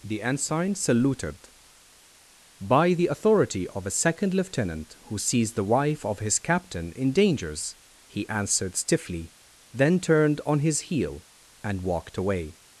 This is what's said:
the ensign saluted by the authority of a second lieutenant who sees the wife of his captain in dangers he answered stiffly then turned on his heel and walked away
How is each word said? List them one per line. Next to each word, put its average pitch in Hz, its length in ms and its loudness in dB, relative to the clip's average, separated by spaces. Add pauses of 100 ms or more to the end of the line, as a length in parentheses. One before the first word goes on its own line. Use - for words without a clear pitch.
the 104 180 -6
ensign 156 540 -2
saluted 123 720 0 (1080)
by 139 340 4
the 170 140 2
authority 147 640 2
of 92 160 -8
a 95 60 -4
second - 420 0
lieutenant 98 720 -4
who 107 140 -8
sees 117 360 0
the 107 100 0
wife 139 420 0
of 104 140 -2
his 107 200 0
captain 95 540 -2
in 131 180 0
dangers 135 640 0 (320)
he - 220 -6
answered 101 460 -2
stiffly 85 580 -4 (400)
then 147 260 4
turned 151 460 2
on 147 140 2
his 147 220 0
heel 85 440 -4 (380)
and 98 180 -4
walked 90 360 -4
away 92 400 -2 (240)